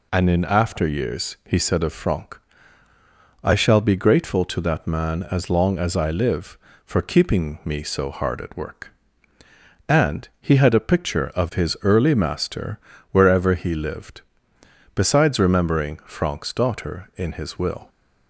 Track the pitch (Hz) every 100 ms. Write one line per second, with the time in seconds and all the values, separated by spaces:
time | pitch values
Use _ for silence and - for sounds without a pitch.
0 | _ 92 90 87 87 101 113 - 80 73
1 | 62 65 - - - 90 - 87 80 -
2 | 95 76 - - _ _ _ _ _ _
3 | _ _ _ _ - 104 - 107 110 92
4 | 104 143 - 98 90 - 85 78 - 80
5 | 80 82 90 95 - 87 95 90 90 90
6 | 78 82 123 80 - - _ _ _ -
7 | - 175 180 98 78 73 80 76 76 -
8 | 69 - 64 60 - - 78 - - _
9 | _ _ _ _ - _ _ _ - 156
10 | 85 80 - _ - 139 135 113 - 175
11 | - 80 67 - 85 - 82 - 101 110
12 | 143 131 78 76 - - - 107 _ -
13 | _ 95 95 92 92 87 90 80 76 80
14 | - - _ _ _ _ _ _ _ -
15 | 95 143 156 127 92 92 85 80 76 78
16 | - - 80 71 - - 123 107 80 87
17 | 90 - 85 78 76 - 90 - - _
18 | _ _